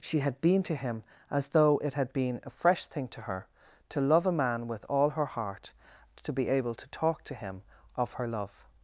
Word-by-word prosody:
She 155 -2 +2
had 135 -1 -2
been 185 +4 +5
to 170 -3 -1
him 120 -5 -5 0.3
as 140 -1 0
though 150 -1 +6
it 145 -1 -3
had 135 -2 -1
been 125 -3 -1
a - - -11
fresh 170 +7 +3
thing 140 -5 -5
to 115 - -8
her 95 -5 -6 0.4
to - - -1
love 155 +6 +5
a 185 - +4
man 120 -7 0
with 115 -2 -6
all 140 +1 +4
her 150 0 -1
heart, 100 -6 -7 0.4
to - - -5
be 130 -2 -1
able 130 -3 +1
to 115 - -7
talk 160 +2 0
to 145 - -5
him 95 -5 -9 0.3
of 125 -1 -2
her 125 - -3
love. 105 -4 -6
135 Hz, 225 wpm, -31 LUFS, 120-150 Hz, 0.4 s, though